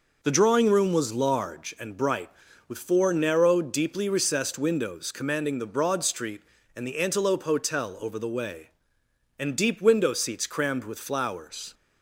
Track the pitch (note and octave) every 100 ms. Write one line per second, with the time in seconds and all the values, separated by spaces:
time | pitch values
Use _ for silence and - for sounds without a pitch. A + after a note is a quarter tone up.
0 | _ _ D3 D3 A3 A#3 A3+ G3+ F#3+ E3+
1 | B2 A#2 C3+ C3 F#2 D#2 - - A2+ F#2+
2 | C#3 A#2 F2 _ - - _ A#2 - F3+
3 | F#3+ E3+ D#3 D#3+ F3 F3 D3 C#3 D#3+ F#3
4 | G3+ G3 - D3 C3 - D3+ E3 A2 E2
5 | - - C#3 D3+ D3 C3+ A2 A#2 E3 F#3+
6 | D3+ - A#2 G#2 _ _ _ - B2 C#3+
7 | F#3 G3+ G3 F#3 D#3+ D3+ - D3+ A2 F#2
8 | A2 A2 A#2 A#2+ A2+ E2 D#2+ _ _ _
9 | _ _ _ - C#3+ B2+ A3 - G3+ A3+
10 | E3 A2+ - G#2 - - C#3+ C3+ G#2+ G#2+
11 | - C#3 A#2+ F2+ D#2 - - _ _ _